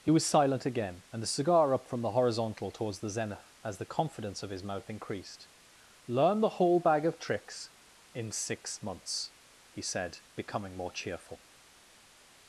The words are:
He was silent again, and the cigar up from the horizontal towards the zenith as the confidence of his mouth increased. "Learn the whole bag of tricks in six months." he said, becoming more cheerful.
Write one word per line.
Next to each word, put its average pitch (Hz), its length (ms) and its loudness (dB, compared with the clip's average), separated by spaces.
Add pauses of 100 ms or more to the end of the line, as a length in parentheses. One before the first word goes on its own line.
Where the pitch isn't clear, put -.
He 156 80 4
was 156 160 6
silent 139 380 4
again, 107 480 -4
and 113 100 -6
the 107 120 -4
cigar 147 400 6
up 127 120 0
from 123 160 -4
the 110 100 0
horizontal 113 600 2
towards 107 280 -4
the 110 100 -4
zenith 104 420 -6 (100)
as 101 180 -8
the 110 60 -6
confidence 113 560 -4
of 101 80 -10
his 95 140 -8
mouth 98 260 -6
increased. - 600 -10 (580)
"Learn 156 320 4
the 220 160 2
whole 175 240 6
bag 156 260 4
of 160 140 0
tricks - 520 -6 (420)
in 113 180 -6
six - 500 -8
months." - 520 -8 (400)
he 101 80 -10
said, - 380 -4 (160)
becoming 101 380 -6
more 90 160 -8
cheerful. - 540 -10 (1040)